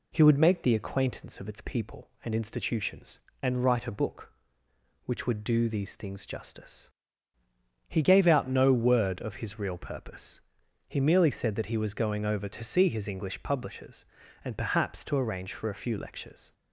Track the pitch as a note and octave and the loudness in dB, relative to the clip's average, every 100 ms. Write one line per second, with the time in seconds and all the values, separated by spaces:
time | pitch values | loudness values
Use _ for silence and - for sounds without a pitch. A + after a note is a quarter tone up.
0 | _ - D3+ C#3+ D#3+ F#3+ B2+ A2 - C3+ | _ 6 6 8 4 4 2 2 0 0
1 | C3 - - - - - - A#2+ G#2+ - | 0 -2 -10 -8 -8 -8 -4 -4 -4 -10
2 | - _ A#2+ A2+ A2 - - A2+ - - | -16 _ -2 -2 -2 -4 -2 -2 -4 -8
3 | - - _ _ C3 B2 B2+ A#2+ A#2+ G#2 | -8 -10 _ _ -2 2 2 2 -2 -2
4 | C#3+ - - _ _ _ _ _ _ _ | -2 -2 -20 _ _ _ _ _ _ _
5 | - A#2+ - A2 G#2+ A#2 A#2 G#2+ F#2+ - | -6 -4 -2 -2 0 2 2 0 -4 -6
6 | G2 G2 - - - - - - - _ | -8 -8 -8 -8 -8 -10 -10 -12 -12 _
7 | _ _ _ _ _ _ _ _ _ D#3+ | _ _ _ _ _ _ _ _ _ 0
8 | D3 F#3+ E3+ D3+ - C3 C3+ B2+ A#2 B2 | 6 6 6 4 4 4 4 6 4 4
9 | G2 F2+ A2+ - A2 - G2 F2+ - D2 | 2 -2 -6 -6 -8 -4 -6 -4 -8 -10
10 | - - - - _ _ _ _ _ C#3 | -10 -8 -8 -8 _ _ _ _ _ 0
11 | C3+ F#3 E3 - A#2 G#2 G#2 A2+ G#2+ - | 4 4 4 2 0 -2 -2 -2 -2 0
12 | A2 G#2 G#2+ G#2+ G2+ - G#2+ F3+ F#3 A2 | -2 0 0 -2 -4 -4 2 4 4 0
13 | G#2 F#2+ F#2+ - - C#3 A2 - - - | -4 -6 -6 -8 -4 -4 -4 -10 -10 -12
14 | - _ - - C3 A2 G#2 F3 C#3 - | -12 _ -20 -12 -8 -4 -2 0 -2 -6
15 | - C#3+ A#2+ F#2+ F#2 - A2+ G2 B2 G2+ | -2 -2 -2 -4 -8 -6 -6 -4 -4 -4
16 | F2 - - - - _ _ | -6 -12 -12 -10 -12 _ _